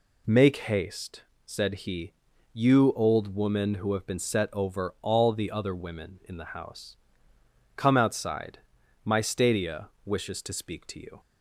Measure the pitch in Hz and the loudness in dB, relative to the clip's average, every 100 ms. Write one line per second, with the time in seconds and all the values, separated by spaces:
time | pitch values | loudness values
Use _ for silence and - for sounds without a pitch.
0 | _ _ - 113 139 - - 101 87 - | _ _ 2 6 6 6 -2 -2 -2 -10
1 | - - _ _ - - 101 104 - 87 | -14 -16 _ _ -14 -4 -4 -4 -8 -8
2 | 82 _ _ _ _ 113 120 135 135 117 | -8 _ _ _ _ 0 6 6 6 4
3 | 110 110 104 98 104 104 101 98 98 98 | 4 4 0 -2 0 0 0 -2 -4 -4
4 | - 92 - 110 107 101 95 95 92 _ | -4 -8 -2 -2 -2 -2 -4 -2 -6 _
5 | 104 113 117 110 101 107 98 90 87 82 | 0 2 2 0 -4 -4 -6 -6 -8 -10
6 | 82 95 - 85 80 85 82 - - - | -14 -18 -14 -12 -12 -12 -14 -16 -20 -20
7 | _ _ _ _ _ _ _ - 139 131 | _ _ _ _ _ _ _ 0 4 4
8 | 110 - - 78 - - _ _ _ _ | 2 -2 -6 -8 -10 -18 _ _ _ _
9 | 104 107 110 - 123 110 85 78 107 _ | -2 0 0 2 4 4 -2 -8 -14 _
10 | - 98 - 92 - 98 - 80 - 80 | -6 -4 -4 -10 -8 -10 -10 -14 -12 -16
11 | - - _ _ | -16 -20 _ _